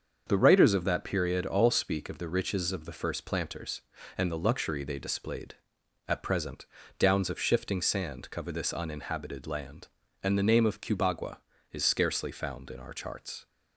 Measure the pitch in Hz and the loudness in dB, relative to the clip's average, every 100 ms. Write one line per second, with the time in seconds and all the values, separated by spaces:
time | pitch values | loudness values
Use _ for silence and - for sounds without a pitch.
0 | _ _ - 98 131 190 139 98 90 87 | _ _ 0 6 8 8 8 6 2 -2
1 | - 95 90 90 - 98 117 - - 78 | 0 0 2 0 0 4 4 4 -2 -4
2 | 71 80 85 90 - 98 85 80 78 - | -4 -6 -2 0 0 -2 -2 -4 -8 -4
3 | 82 78 - 95 82 78 - - _ - | -4 -4 -4 -2 -2 -8 -10 -12 _ -20
4 | - - 92 82 95 131 - 73 69 69 | -12 -2 -2 2 0 0 -2 -4 -4 -6
5 | - - - 67 - - _ _ _ _ | -6 -6 -6 -6 -8 -16 _ _ _ _
6 | - 87 - 92 73 64 - - - _ | -4 -4 0 -2 -2 -10 -18 -20 -20 _
7 | 95 98 92 85 - 117 - 95 - 98 | 4 6 2 -2 2 2 2 0 0 -2
8 | 85 65 - - 82 82 - - 82 76 | -2 -6 -6 -6 -4 -4 -4 -4 -4 -6
9 | - 80 69 69 71 73 69 73 - _ | -4 -6 -4 -8 -4 -6 -6 -14 -18 _
10 | _ _ 95 101 101 113 113 - - 101 | _ _ 0 2 4 4 4 -2 -4 0
11 | 92 90 - - _ _ _ 78 - - | 0 -2 -8 -10 _ _ _ -4 -2 2
12 | 85 - 73 - 76 64 65 64 62 - | 0 0 -6 -6 -6 -6 -10 -10 -10 -8
13 | - - - - - _ _ | -8 -10 -12 -14 -16 _ _